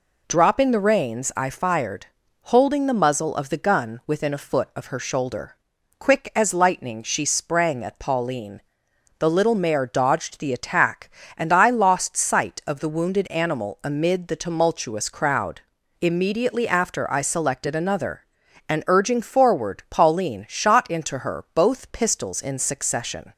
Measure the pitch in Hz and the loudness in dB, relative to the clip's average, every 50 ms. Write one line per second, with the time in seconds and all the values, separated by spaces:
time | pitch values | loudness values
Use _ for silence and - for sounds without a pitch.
0 | _ _ _ _ _ _ - 170 165 190 214 - 269 262 240 208 190 208 220 196 | _ _ _ _ _ _ 2 4 4 4 4 4 2 2 2 2 4 4 4 4
1 | 143 117 110 120 131 - - - 131 135 - - - 185 175 160 123 98 101 - | 2 -2 -4 -6 -8 -6 -6 -4 -6 -6 -6 -4 -2 0 0 0 -2 -4 -8 -10
2 | - _ _ _ _ _ _ _ _ - - 247 269 277 285 285 277 269 254 208 | -14 _ _ _ _ _ _ _ _ 2 4 4 4 4 0 0 0 0 0 2
3 | 160 147 151 - 165 151 - - 143 - 170 151 - 202 202 156 123 110 113 120 | 2 2 2 0 -4 -4 -4 -6 -4 -4 -6 -2 0 2 2 2 0 -4 -12 -12
4 | _ - 151 147 156 143 143 143 - - - 135 - _ _ 139 - - - 123 | _ -6 -4 -2 -2 -4 -4 -6 -6 -2 -2 -2 -2 _ _ -14 -10 -8 -10 -8
5 | - - - 135 127 127 117 90 69 - _ _ _ _ _ _ _ _ _ _ | -6 -4 -4 -4 -4 -4 -6 -8 -10 -12 _ _ _ _ _ _ _ _ _ _
6 | - - 269 - - - _ 220 220 185 - 175 180 185 170 - 131 123 110 110 | 2 2 2 2 0 -6 _ 0 0 0 2 4 4 4 2 0 -8 -10 -10 -10
7 | 110 - - - 147 - - - _ - 165 170 170 165 143 123 104 101 _ _ | -8 -6 -4 -4 -2 -2 -2 -4 _ -2 0 0 2 0 -2 -4 -6 -8 _ _
8 | - - 135 127 120 123 131 123 107 101 101 - _ _ _ _ _ _ _ _ | -4 -2 -2 -2 -2 -4 -6 -8 -10 -12 -14 -16 _ _ _ _ _ _ _ _
9 | _ _ _ _ 156 160 165 185 208 233 233 196 175 165 156 139 131 120 - 139 | _ _ _ _ 0 2 2 4 2 2 2 2 2 2 2 0 -2 -2 0 0
10 | 127 131 151 165 - - - _ 160 143 123 - - - - 175 143 113 - _ | 2 2 2 0 -2 -12 -12 _ -6 -6 -6 -6 -6 -2 2 2 4 2 2 _
11 | - _ _ - - - - - 165 165 180 180 202 240 254 226 202 185 185 180 | -20 _ _ -20 -20 -20 -8 -8 0 2 4 6 6 6 4 4 4 4 4 2
12 | - - _ - - - 226 190 127 92 _ - _ - 147 139 - 156 151 165 | 0 -6 _ -4 -2 0 0 0 0 -2 _ -10 _ -8 -6 -4 -6 -4 -2 -2
13 | 170 180 190 202 185 - - 165 165 170 156 123 104 101 - _ - 147 147 147 | -2 0 0 -2 -4 -2 -4 -4 -2 -2 -2 -4 -4 -8 -8 _ -6 -4 -2 0
14 | 160 175 185 185 175 - 160 156 - 175 170 160 165 165 160 - - 127 107 104 | 0 0 0 0 -2 -6 -8 -6 -6 -6 0 2 2 2 2 -2 -8 -8 -6 -6
15 | - - - - 160 143 139 123 101 87 71 - _ _ _ _ _ _ _ _ | -6 -8 -4 -2 0 2 2 0 0 -4 -8 -12 _ _ _ _ _ _ _ _
16 | - 170 170 175 185 196 214 226 247 240 - 233 240 - 180 180 180 - - 147 | -2 0 0 0 0 -2 -2 -2 -2 -2 0 -2 -2 0 0 0 0 -2 -4 -6
17 | 123 - 131 143 139 - - 175 156 139 127 - - 151 143 160 170 190 202 175 | -4 -2 -2 -2 -2 -2 -4 0 0 -2 -2 -2 -6 -4 -4 -2 -2 -2 -2 -2
18 | 127 95 73 - _ _ _ _ _ _ _ - _ - 156 156 - - 185 190 | -2 -6 -6 -10 _ _ _ _ _ _ _ -20 _ -4 -4 -2 0 4 4 4
19 | 196 247 247 240 214 - - 269 262 240 202 143 113 101 92 - _ _ - - | 4 2 -2 -2 -2 0 4 6 6 6 6 2 -2 -6 -6 -8 _ _ 4 6
20 | 170 160 160 185 190 156 110 95 104 - - - - 214 220 247 - - 165 165 | 6 6 6 2 -2 -4 -6 -8 -12 -12 -8 -2 2 4 4 4 4 0 -6 -6
21 | 147 - 147 131 - 110 87 73 - _ _ 165 170 233 269 - - _ - - | -4 -6 -8 -6 -6 -6 -6 -6 -10 _ _ 4 4 4 2 -2 -10 _ -4 -2
22 | 240 214 - - - 95 87 - - 139 135 131 - - 139 _ - - 147 120 | -2 -2 0 -4 -4 -6 -6 -8 -6 -6 -6 -4 -4 -4 -4 _ -4 -4 -4 -4
23 | 117 - - 85 - - - | -4 -6 -10 -10 -12 -16 -20